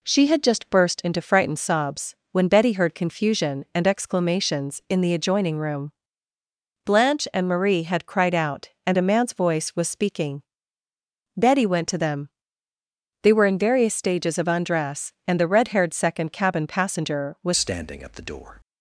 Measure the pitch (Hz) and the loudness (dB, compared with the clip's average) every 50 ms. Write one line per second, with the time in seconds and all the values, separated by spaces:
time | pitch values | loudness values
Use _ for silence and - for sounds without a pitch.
0 | _ - - 269 285 285 320 294 - 247 220 - - _ - 190 180 175 - - | _ 0 2 4 4 4 4 2 2 0 0 0 -4 _ 4 4 4 4 0 -4
1 | - 175 170 175 - - 202 190 190 - 151 - - - 175 156 147 143 143 - | -4 -4 -4 -4 -2 2 2 2 2 0 -4 -6 -2 -2 -2 -2 -2 -4 -6 -8
2 | - - - _ _ _ - 185 185 175 196 208 226 254 208 185 180 165 _ - | -12 -12 -12 _ _ _ 0 0 2 6 4 4 4 4 2 0 0 -2 _ -4
3 | 180 170 - - 208 214 220 - 170 147 139 139 143 _ _ 175 165 190 196 - | -6 -6 -4 -2 0 0 0 0 -2 -4 -4 -6 -10 _ _ 0 0 0 0 0
4 | - _ - 180 175 170 175 196 - - 160 143 139 139 - - _ _ 190 185 | -4 _ -2 0 0 0 0 0 -2 -2 -4 -4 -4 -6 -10 -12 _ _ -2 0
5 | 180 175 175 165 - 196 185 208 196 165 156 151 151 151 147 143 143 147 _ _ | 2 0 0 0 0 0 0 0 0 -2 -2 -4 -4 -4 -4 -6 -8 -10 _ _
6 | _ _ _ _ _ _ _ _ _ _ _ _ _ _ _ _ _ - 202 214 | _ _ _ _ _ _ _ _ _ _ _ _ _ _ _ _ _ 2 4 4
7 | 240 269 294 294 - - - 190 180 180 175 175 190 202 196 170 165 160 185 170 | 4 4 2 -2 -6 -4 -4 -2 0 0 0 0 2 2 2 0 0 -2 -4 -4
8 | - - - 196 185 180 170 170 160 147 143 - - - _ _ _ 185 185 180 | -4 -4 -2 0 0 2 2 0 0 -2 -4 -8 -12 -20 _ _ _ 0 2 2
9 | 185 185 208 226 247 240 - - 180 170 160 156 - - _ 175 170 - - _ | 2 2 2 2 0 -2 -2 0 0 0 0 0 -4 -4 _ -4 -4 -4 -2 _
10 | 208 202 _ - 160 143 139 143 _ _ _ _ _ _ _ _ _ _ _ _ | -4 -4 _ -4 -6 -6 -6 -10 _ _ _ _ _ _ _ _ _ _ _ _
11 | _ _ _ _ _ _ _ 190 214 247 277 277 233 196 180 170 170 - - 165 | _ _ _ _ _ _ _ 2 4 4 4 4 2 2 2 0 0 -2 -2 -2
12 | 165 156 147 143 143 - _ _ _ _ _ _ _ _ _ _ _ _ _ _ | -2 -2 -2 -4 -8 -12 _ _ _ _ _ _ _ _ _ _ _ _ _ _
13 | _ _ _ _ - 208 220 214 208 196 190 175 202 220 254 262 233 220 - - | _ _ _ _ 4 4 6 6 4 4 2 2 2 2 4 4 2 2 0 -2
14 | - 196 180 175 - 170 160 - 165 175 170 175 175 - 175 160 151 139 143 - | -2 -2 -2 0 -2 -2 -2 0 0 0 0 0 0 0 -2 -2 -2 -4 -8 -10
15 | - - _ _ _ - 180 170 175 165 196 214 247 - - 208 180 165 - - | -12 -12 _ _ _ -2 0 0 2 4 4 2 2 4 0 0 0 0 -2 -2
16 | - 170 - - 165 160 - - 202 185 180 165 156 151 - 190 185 196 - 175 | -2 -2 -2 -2 -6 -6 -4 -2 -2 -2 0 -2 -4 -2 -2 -4 -4 -2 -2 -4
17 | 156 - 151 143 139 143 - _ - 175 175 - - - 95 87 80 71 71 67 | -4 -2 -4 -4 -4 -6 -10 _ -4 -2 -2 -2 -2 -2 -6 -8 -8 -12 -12 -14
18 | 65 - - - - - 76 67 - - - - _ _ _ _ | -16 -16 -16 -14 -14 -12 -14 -14 -16 -20 -20 -20 _ _ _ _